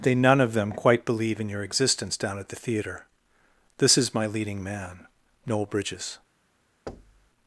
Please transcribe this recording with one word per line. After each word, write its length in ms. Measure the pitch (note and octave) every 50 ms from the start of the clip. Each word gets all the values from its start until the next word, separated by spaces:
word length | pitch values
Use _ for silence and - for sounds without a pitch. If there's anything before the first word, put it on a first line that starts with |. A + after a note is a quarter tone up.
"They 140 | A2 C3+ B2+
none 260 | B2+ B2+ B2+ C#3 C#3
of 120 | C3 A2+ A2
them 180 | A2 G2+ G#2+
quite 340 | G2+ - - B2+ A#2+ A#2 -
believe 340 | - A#2+ A2 A2+ A2+ G#2+ G#2
in 80 | A2
your 160 | G#2 G2+ G2+ G2+
existence 540 | F#2+ - - C3+ B2 - - A2+ F#2+ -
down 220 | - - G#2 G2 G2+
at 100 | G2 -
the 60 | -
theatre. 500 | - - B2+ A#2 G#2+ G2 F#2+ F#2 - - _ _ _ _ _ _ _ _ _ _ _ _ _ _
This 220 | - C#3 B2 - -
is 160 | B2+ - -
my 100 | A2+ A2
leading 380 | A2 G#2 A2 G#2+ G#2 G2+ G2+ F#2
man, 420 | F#2+ G#2 G2+ F#2+ F2+ F2+ F2 - - _ _ _ _ _ _ _
Noel 220 | B2+ A2 G#2+ G#2
Bridges. 500 | G2+ - G#2 G2 - F#2 - - - - - _ _ _ _ _ _ _ _ _ _ _ _ _ - - - _ _ _ _ _ _ _ _ _